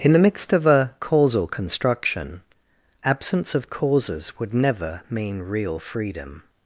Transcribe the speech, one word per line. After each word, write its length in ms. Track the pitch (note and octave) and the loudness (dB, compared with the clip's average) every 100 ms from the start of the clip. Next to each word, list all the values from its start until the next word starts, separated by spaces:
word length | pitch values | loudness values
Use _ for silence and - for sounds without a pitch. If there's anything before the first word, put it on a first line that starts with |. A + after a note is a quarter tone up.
In 100 | D3 | 6
the 60 | E3 | 6
midst 320 | G3 - - | 6 2 0
of 140 | F3+ | 2
a 300 | D#3 C#3 C3 _ | 4 4 2 _
causal 460 | - D#3 C#3+ A2+ | 0 4 4 2
construction, 960 | E2+ - F2+ - B2+ A#2+ - F#2 D2 F2+ _ _ _ _ _ _ | -2 -6 -4 -2 0 0 -4 -4 -10 -14 _ _ _ _ _ _
absence 500 | C#3 C3+ - F#3 - | -2 -2 -2 -2 -2
of 160 | C#3 - | -4 -6
causes 680 | - C#3+ C#3+ - - - - | -4 0 0 0 -8 -10 -8
would 120 | A2 | -4
never 500 | A#2+ C3+ G#2+ D#2+ E2+ _ | 0 0 -2 -6 -8 _
mean 320 | A2+ G#2+ G2 | -6 -6 -6
real 340 | F2+ G#2+ G2 D#2+ | -6 -4 -4 -6
freedom. 640 | - A#2 G#2+ E2 C#2 D2+ _ _ | -6 -6 -6 -8 -12 -16 _ _